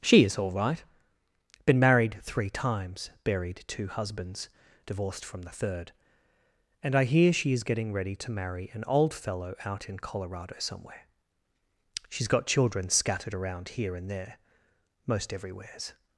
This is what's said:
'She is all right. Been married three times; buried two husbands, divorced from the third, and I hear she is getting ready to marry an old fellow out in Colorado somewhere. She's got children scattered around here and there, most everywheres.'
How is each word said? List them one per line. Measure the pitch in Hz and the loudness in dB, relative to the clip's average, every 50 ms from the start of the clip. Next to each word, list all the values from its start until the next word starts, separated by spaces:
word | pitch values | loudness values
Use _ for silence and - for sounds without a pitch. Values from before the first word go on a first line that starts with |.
| - | 8
'She | - 247 208 120 | 10 10 10 10
is | 95 - | 8 4
all | - 98 92 | -2 -2 -2
right. | 90 95 101 123 160 - - _ _ _ _ _ _ _ _ _ _ _ _ _ - _ _ | 0 0 0 0 0 -2 -8 _ _ _ _ _ _ _ _ _ _ _ _ _ -20 _ _
Been | - 135 127 | 4 6 8
married | 127 131 127 120 113 110 101 - - | 8 8 8 8 6 2 -2 -6 -12
three | - - 127 104 98 | -4 -4 -2 -2 -2
times; | - - - 131 113 101 95 90 95 - - - - _ _ | -4 -2 0 0 0 0 -4 -6 -8 -10 -12 -14 -16 _ _
buried | 113 101 92 90 87 90 - - | 0 0 0 0 -4 -6 -10 -12
two | - - - 104 | -10 -6 -6 -6
husbands, | 92 - - 107 98 104 104 92 87 95 - - - _ _ _ _ _ _ _ | -4 -4 -4 -6 -4 -6 -8 -8 -8 -10 -12 -12 -14 _ _ _ _ _ _ _
divorced | - 104 98 101 95 - - - | -8 -4 -2 -2 -4 -4 -8 -12
from | - - 92 | -12 -12 -12
the | 87 87 | -12 -12
third, | - - 113 104 92 87 85 - _ _ _ _ _ _ _ _ _ _ _ _ _ _ _ _ _ _ - | -8 -6 -4 -4 -4 -6 -8 -12 _ _ _ _ _ _ _ _ _ _ _ _ _ _ _ _ _ _ -4
and | 143 131 | 2 2
I | 135 | 2
hear | 131 120 139 165 170 175 | 4 6 6 6 6 6
she | 170 - - 143 | 6 4 2 0
is | 131 120 110 | 0 0 0
getting | - 117 113 113 107 | -2 -2 -2 -2 -2
ready | 101 101 92 98 98 | -2 -2 -2 -4 -6
to | - - - | -6 -6 -6
marry | 113 101 92 90 90 90 95 - | -4 -4 -4 -6 -6 -8 -10 -10
an | - 110 110 | -10 -10 -4
old | - 131 143 156 156 | 0 2 4 4 2
fellow | - - - 107 92 90 90 90 95 - - | 0 -6 -6 -6 -4 -4 -6 -8 -10 -8 -6
out | 101 98 98 - - | -6 -6 -6 -8 -10
in | 98 95 | -10 -10
Colorado | - - - 101 92 87 92 87 87 87 - - | -10 -8 -6 -6 -6 -6 -8 -10 -10 -12 -10 -8
somewhere. | - - 98 - - - - - - _ _ _ _ _ _ _ _ _ _ _ _ _ _ _ _ _ _ - - - | -8 -8 -8 -10 -14 -16 -18 -20 -20 _ _ _ _ _ _ _ _ _ _ _ _ _ _ _ _ _ _ -12 -12 -10
She's | - - 123 - | -6 -6 0 2
got | - 120 - | 2 0 2
children | - - 143 127 113 - 101 92 92 | 2 2 4 4 4 2 -2 -2 2
scattered | - - - - 98 92 - - - | 0 2 2 0 -4 -4 -6 -8 -6
around | 92 95 92 92 87 87 - | -6 -4 -6 -6 -8 -10 -10
here | - - 110 95 90 | -6 -4 -4 -4 -4
and | 90 90 95 | -6 -8 -6
there, | 101 95 92 - - _ _ _ _ _ _ _ _ _ _ _ _ _ _ | -8 -8 -8 -12 -16 _ _ _ _ _ _ _ _ _ _ _ _ _ _
most | - 113 98 - - | -2 -2 -2 -2 -6
everywheres.' | 104 95 98 92 92 95 98 - - - - - - _ _ _ _ | -8 -8 -8 -10 -10 -12 -14 -16 -12 -12 -12 -12 -14 _ _ _ _